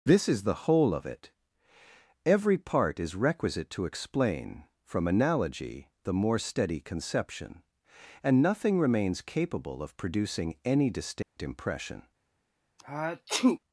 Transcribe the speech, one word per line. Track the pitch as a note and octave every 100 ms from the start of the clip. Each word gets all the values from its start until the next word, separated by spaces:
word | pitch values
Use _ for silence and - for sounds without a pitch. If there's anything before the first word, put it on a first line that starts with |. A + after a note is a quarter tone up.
This | - G3 -
is | A#2
the | G2 D#2+ -
whole | D#3+ C3+
of | D2
it. | C2 A#1+ - _ _ _ _ _ - - _ _
Every | D#3 G3+ G#3 F#3+
part | - D3 F2+ -
is | E2
requisite | F#2 C3 E3+ F#2+ E2+ D#2
to | -
explain, | F2 - - C3+ A#2+ D2+ G#1 G1+ - _
from | _ F#2+ E2+
analogy, | G2 C#3+ D#3+ E2 C2+ A#1+ C2 - _
the | -
more | F#2 A2 A2+
steady | - - F#2+ D#2+
conception; | - F2 - B2+ - - - E2+ _ _ _ - - -
and | C#3 C3
nothing | E3 G#3+ A3 F#3+
remains | C#3+ A2+ F#2+ F2+
capable | - D#3 E3+ F2 C#2+ C2
of | D2+ -
producing | F#2+ G2+ G#2 - E2 -
any | A#2+ C#3 C3+
distinct | F2 - - - -
impression. | C#2+ B1+ G#2+ D#2 - G1+ - _ _ _ _ _ _ _ - D3 D#3+ E3+ - - B3 F#3 _